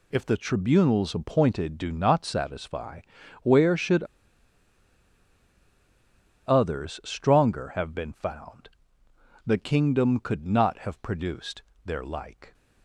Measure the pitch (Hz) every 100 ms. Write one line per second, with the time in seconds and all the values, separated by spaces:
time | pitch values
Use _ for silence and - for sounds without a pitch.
0 | _ 131 - 110 - 110 95 175 165 107
1 | 92 - - - 147 104 82 78 87 80
2 | 98 - - 95 69 67 - - - -
3 | _ - - - 123 131 165 170 - 175
4 | - _ _ _ _ _ _ _ _ _
5 | _ _ _ _ _ _ _ _ _ _
6 | _ _ _ _ - 135 90 71 78 -
7 | - - 139 143 139 80 67 - 82 85
8 | 78 - 92 87 73 - - _ _ _
9 | _ _ _ _ - 107 - 147 147 131
10 | 127 123 - 85 80 110 107 - - -
11 | - 90 90 - - - _ _ - 78
12 | 65 78 - - - _ _ _